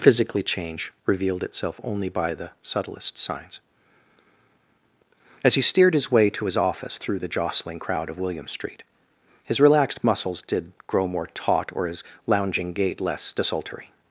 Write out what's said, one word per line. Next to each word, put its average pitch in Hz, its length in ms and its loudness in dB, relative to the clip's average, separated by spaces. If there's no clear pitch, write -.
Physically 117 420 4
change 82 480 -6
revealed 95 380 0
itself - 400 -6
only 101 260 -4
by 85 240 -2
the 85 160 -8
subtlest - 560 -4
signs. - 420 -8
As 127 120 6
he 131 60 4
steered 185 320 6
his 147 180 2
way 107 200 8
to - 140 -6
his 95 120 0
office 92 400 0
through 98 220 -2
the 90 80 -4
jostling 85 520 -4
crowd 85 300 -4
of 85 100 -10
William 87 280 -4
Street - 360 -10
his 117 80 0
relaxed 147 420 4
muscles 98 400 -2
did 90 300 -4
grow 95 200 0
more 87 260 -4
taut - 400 0
or 90 120 -2
his 85 180 -6
lounging 98 460 0
gait 95 300 -2
less 82 320 -4
desultory. - 580 -4